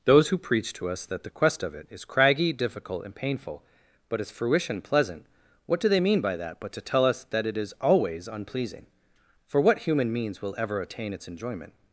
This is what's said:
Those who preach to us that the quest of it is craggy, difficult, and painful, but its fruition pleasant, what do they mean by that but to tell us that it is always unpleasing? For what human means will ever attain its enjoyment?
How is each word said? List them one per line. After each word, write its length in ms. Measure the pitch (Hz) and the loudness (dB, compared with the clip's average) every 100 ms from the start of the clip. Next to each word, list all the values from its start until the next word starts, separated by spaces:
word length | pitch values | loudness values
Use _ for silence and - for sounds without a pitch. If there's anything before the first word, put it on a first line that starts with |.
Those 240 | - 143 156 | 10 8 8
who 80 | 185 | -2
preach 340 | - 113 - | 0 0 0
to 160 | - 90 | -8 -6
us 160 | 90 | -6
that 160 | - 92 | -6 -8
the 60 | 98 | -8
quest 320 | - 156 - | 0 0 0
of 140 | 87 | -8
it 100 | 73 - | -8 -16
is 140 | 104 | -18
craggy, 480 | - - 135 139 170 | -4 4 4 4 -2
difficult, 520 | 127 120 104 - 90 | -2 -6 -6 -8 -8
and 80 | 98 | -8
painful, 500 | - 135 135 - 73 _ _ _ _ _ | -8 -6 -6 -8 -12 _ _ _ _ _
but 100 | 107 | -6
its 120 | 104 | -6
fruition 500 | - 120 165 - 101 | -4 0 0 0 -8
pleasant, 460 | - 147 110 82 - _ _ _ - | 0 0 0 -6 -16 _ _ _ -4
what 120 | 175 | 0
do 80 | 214 | 2
they 140 | 190 | 4
mean 220 | 185 214 | 4 2
by 160 | 101 87 | 0 -4
that 240 | 85 - | -8 -8
but 100 | - | -12
to 80 | - | -10
tell 220 | - 135 | -2 4
us 220 | 131 117 - | 4 2 -4
that 140 | 110 | -2
it 120 | 110 107 | -2 -4
is 160 | 104 - | -6 -2
always 480 | 135 180 95 82 95 | 2 4 2 -4 -8
unpleasing? 580 | 107 101 127 117 - - _ _ _ _ _ | -10 -8 -6 -6 -8 -18 _ _ _ _ _
For 140 | _ 143 | _ 4
what 200 | 170 214 | 4 4
human 340 | - 151 117 | 0 0 0
means 280 | 117 113 95 | -2 -4 -4
will 140 | 101 98 | -6 -4
ever 240 | 110 104 | -4 -4
attain 320 | 87 - 107 | -4 -8 -8
its 140 | 95 - | -8 -10
enjoyment? 460 | 85 113 90 - _ _ | -10 -8 -8 -12 _ _